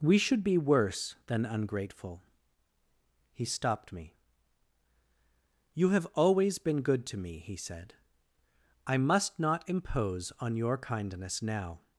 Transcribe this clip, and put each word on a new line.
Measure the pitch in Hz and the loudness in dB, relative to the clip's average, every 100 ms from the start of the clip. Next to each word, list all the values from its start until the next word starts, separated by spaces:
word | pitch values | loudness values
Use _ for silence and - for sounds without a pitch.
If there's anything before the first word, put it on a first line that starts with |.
We | 151 202 | 6 4
should | - 247 | 4 2
be | 190 175 | 4 2
worse | 139 139 101 - - - - | 6 4 4 -2 -10 -14 -4
than | 117 | -2
ungrateful' | 113 110 107 104 98 - 95 87 _ _ _ _ _ _ _ _ _ _ _ | 0 -2 -2 -4 -6 -8 -12 -12 _ _ _ _ _ _ _ _ _ _ _
He | - | -8
stopped | 120 - 127 107 - | -6 -2 0 -2 -6
me. | 90 78 _ _ _ _ _ _ _ _ _ _ _ _ _ _ _ _ | -14 -14 _ _ _ _ _ _ _ _ _ _ _ _ _ _ _ _
'You | 151 185 | 0 2
have | 196 170 | 2 0
always | - 175 190 196 - | 2 4 6 2 0
been | 165 151 | -2 0
good | 139 131 123 | 2 0 -2
to | 104 | -8
me,' | 90 80 | -8 -10
he | - 95 | -12 -12
said. | - 85 87 - _ _ _ _ _ _ _ _ - | -10 -12 -14 -20 _ _ _ _ _ _ _ _ -2
'I | 131 | 0
must | 135 196 - - | 4 2 0 -2
not | 160 165 - | 0 0 -2
impose | 180 - 139 101 90 87 - | -6 -2 -2 0 -4 -8 -8
on | 120 113 | -4 -2
your | 117 123 | -2 -4
kindness | - 113 101 92 92 - | -4 -4 -4 -6 -8 -6
now. | 110 107 90 82 _ | -4 -4 -6 -12 _